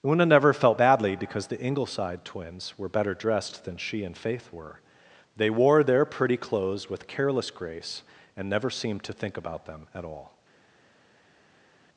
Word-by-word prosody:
Una 160 +5 +4
never 150 -2 +8
felt 125 -3 +3
badly 120 -6 +5
because 100 0 -7
the - - -7
Ingleside 125 -9 -4
twins 90 0 -11
were 100 -3 -8
better 100 +1 -1
dressed 105 +1 -3
than 90 -2 -10
she 105 +3 -5
and 85 -3 -12
Faith 115 +1 -6
were. 80 -2 -16 0.6
They 110 0 +1
wore 140 +7 +6
their 130 +1 +4
pretty 130 -4 0
clothes 95 -3 -4
with - - -10
careless 140 -5 -1
grace 80 +1 -10 0.3
and 100 0 -8
never 105 +5 -1
seemed 115 -6 -5
to - - -9
think - - -8
about - - -10
them 80 0 -16
at 90 -2 -12
all. 80 -2 -16
110 Hz, 165 wpm, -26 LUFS, 95-130 Hz, 0.6 s, never